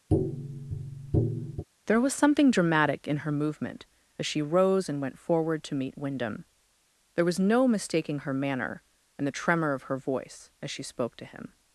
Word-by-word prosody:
There 220 +2 +5
was 275 +1 +3
something 290 -1 +6
dramatic 160 - +3
in 145 +1 -1
her 150 +1 -4
movement 150 +1 -4 0.3
as - - -4
she 150 - -1
rose 185 +4 +3
and 145 -1 -4
went 135 - -6
forward 160 -2 0
to - - -7
meet 135 -1 -4
Wyndham. 130 -6 -5 0.7
There 170 - +3
was 180 +2 +1
no 235 +7 +5
mistaking 165 - 0
her 140 -2 -5
manner 135 -2 -3 0.4
and 140 - -1
the 140 - -2
tremor 165 -4 +2
of 135 - -5
her 135 - -4
voice 130 -1 -6
as - - -8
she - - -7
spoke - - -5
to - - -14
him. - - -16
155 Hz, 170 wpm, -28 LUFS, 140-185 Hz, 0.7 s, something